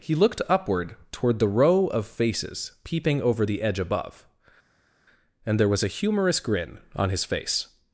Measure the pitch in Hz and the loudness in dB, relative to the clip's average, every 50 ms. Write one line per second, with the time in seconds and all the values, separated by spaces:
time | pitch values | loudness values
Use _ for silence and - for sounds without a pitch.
0 | - - 156 151 196 233 - - - - 180 185 - - 95 90 87 85 - - | -2 -2 2 2 2 2 2 -2 0 0 0 0 2 0 -2 -2 -2 -6 -10 -18
1 | - _ - - - 123 117 107 113 101 98 117 139 160 180 190 190 - - 113 | -18 _ -8 0 0 0 2 4 2 2 4 4 4 6 6 4 2 0 -2 -4
2 | 101 - - - 117 117 104 - - - - - - - _ _ _ - 165 165 | -4 -4 -4 -2 -2 0 0 -2 -6 -8 -8 -10 -12 -12 _ _ _ -6 -6 -2
3 | 160 160 143 139 117 123 117 110 107 101 104 - 110 110 95 98 90 85 104 87 | 0 0 0 2 2 0 2 2 0 0 0 -2 -2 -2 -2 -2 -2 -2 -4 -4
4 | - - - - _ _ _ _ _ _ _ _ _ _ _ _ _ _ _ _ | -4 -8 -14 -20 _ _ _ _ _ _ _ _ _ _ _ _ _ _ _ _
5 | _ _ _ _ _ _ _ _ _ 113 110 107 107 101 101 98 - 98 - - | _ _ _ _ _ _ _ _ _ -2 2 4 4 4 4 2 0 -4 -4 -2
6 | - 208 214 202 190 180 170 - - - 107 92 82 - - - - _ - 76 | -2 0 0 2 2 2 0 0 -2 -2 -2 -2 -2 -6 -12 -20 -20 _ -4 -2
7 | 95 95 98 92 - - 92 80 - - - - - - _ _ _ _ | -2 -2 0 -2 -2 -4 -4 -6 -4 -4 -6 -6 -6 -8 _ _ _ _